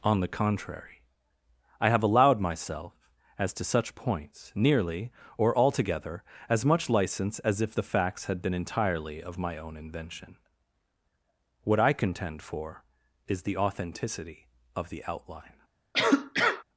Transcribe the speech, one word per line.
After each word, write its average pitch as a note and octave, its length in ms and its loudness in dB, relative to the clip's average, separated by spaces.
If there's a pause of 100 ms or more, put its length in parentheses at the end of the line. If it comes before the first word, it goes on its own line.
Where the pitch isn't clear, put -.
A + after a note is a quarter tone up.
On G#2+ 160 6
the F2+ 80 2
contrary, - 760 -4 (720)
I A2+ 100 4
have A2+ 120 4
allowed A#2 380 6
myself, E2+ 540 -4 (440)
as G2 160 0
to - 100 -8
such - 320 0
points, - 600 -6
nearly, G#2+ 560 2 (260)
or A2+ 200 2
altogether, F2+ 680 0 (260)
as A#2 160 2
much D#3+ 240 2
license G2+ 500 0
as G#2 220 0
if G#2+ 160 -2
the G#2 80 0
facts - 420 -2
had F2+ 160 -4
been F#2 120 -2
entirely E2+ 680 -2
of E2+ 160 -10
my F2 200 -4
own D#2+ 200 -10
invention. D#2+ 600 -12 (1300)
What G#2+ 160 2
I B2+ 140 4
contend E2+ 500 -4
for D#2 420 -10 (420)
is F#2 160 -2
the G2 140 -2
authenticity F2+ 920 -6 (280)
of E2+ 140 -4
the D#2+ 160 -10
outline. - 540 -10 (1200)